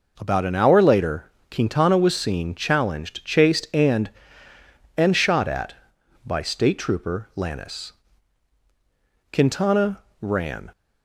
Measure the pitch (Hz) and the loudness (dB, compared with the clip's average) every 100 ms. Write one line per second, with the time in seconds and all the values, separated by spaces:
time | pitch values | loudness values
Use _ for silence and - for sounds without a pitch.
0 | _ _ 98 98 92 92 117 190 180 104 | _ _ -2 0 0 2 4 6 6 4
1 | 85 76 - _ _ - 110 151 165 185 | 2 -6 -10 _ _ -4 -2 2 2 4
2 | 180 - - 90 85 87 - 151 113 78 | 2 0 -4 -4 -4 -6 -2 0 0 -4
3 | 76 - - - 156 160 - 151 147 113 | -10 -14 -4 2 2 2 -4 0 2 2
4 | 107 _ _ - - - - _ _ - | -2 _ _ -20 -20 -20 -20 _ _ 0
5 | 175 180 - 165 104 65 - - _ _ | 2 2 0 0 -2 -6 -8 -14 _ _
6 | _ _ - 82 - - 120 - - 90 | _ _ -6 -6 -6 0 0 0 -4 -4
7 | 85 90 110 - 87 69 - - - _ | -4 -8 -8 -8 -6 -8 -12 -16 -16 _
8 | _ _ _ _ _ _ _ _ _ _ | _ _ _ _ _ _ _ _ _ _
9 | _ _ _ - 139 - 196 202 202 196 | _ _ _ 0 0 2 0 2 0 -4
10 | _ _ 104 101 82 57 50 _ _ _ | _ _ -4 -4 -4 -10 -14 _ _ _